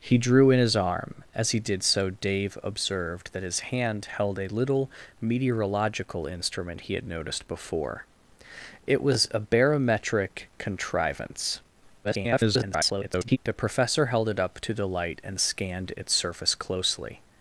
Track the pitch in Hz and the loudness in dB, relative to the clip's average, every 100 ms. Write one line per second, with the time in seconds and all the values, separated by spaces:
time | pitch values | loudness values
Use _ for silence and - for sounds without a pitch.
0 | - 123 120 131 135 127 117 110 92 87 | 4 4 6 8 8 8 6 4 2 0
1 | - - - - 113 113 107 95 - 104 | -6 -14 -10 -4 0 0 0 0 2 2
2 | 95 95 101 98 101 - - 107 - 95 | 0 0 0 0 -2 -4 -6 -4 -4 -2
3 | 85 90 - - 92 - - 127 120 104 | -4 -6 -8 -8 -4 -4 -2 -2 0 -2
4 | - - 104 98 95 104 131 135 135 - | -6 -2 0 0 -2 0 2 2 0 -8
5 | - - 113 123 131 113 101 104 107 - | -20 -6 -2 2 2 2 0 2 0 -2
6 | 98 90 76 87 - - 87 85 - 98 | -6 -6 -6 -4 -6 -6 -8 -8 -6 -6
7 | - 82 80 - - 82 - 85 67 - | -4 -8 -6 -8 -8 -10 -4 -4 -4 -6
8 | - _ _ - - - - - - 139 | -14 _ _ -20 -20 -18 -18 -12 0 2
9 | 143 120 - 110 107 117 135 151 123 107 | 4 2 2 -2 2 4 6 4 4 2
10 | - 107 95 - - _ - 95 - 87 | 2 0 0 -6 -18 _ -6 -6 -2 0
11 | 78 - - - - - _ _ - - | 0 -2 -10 -6 -6 -6 _ _ -20 -8
12 | 101 101 98 - 110 104 101 85 - 98 | -4 -2 2 2 4 2 0 0 0 0
13 | 95 92 - 131 - - 110 - 123 - | -2 -2 0 0 0 -2 -2 0 0 2
14 | 135 120 110 98 92 - - 107 98 90 | 2 2 2 0 -2 -4 -6 -2 -2 -2
15 | 87 - - 95 - - 95 90 90 - | -4 -6 -8 -2 -2 -2 -6 -6 -8 -8
16 | - - 87 85 87 - - 92 92 - | -2 -2 -2 -4 -4 -4 -4 -2 -2 -2
17 | - - - _ | -10 -14 -20 _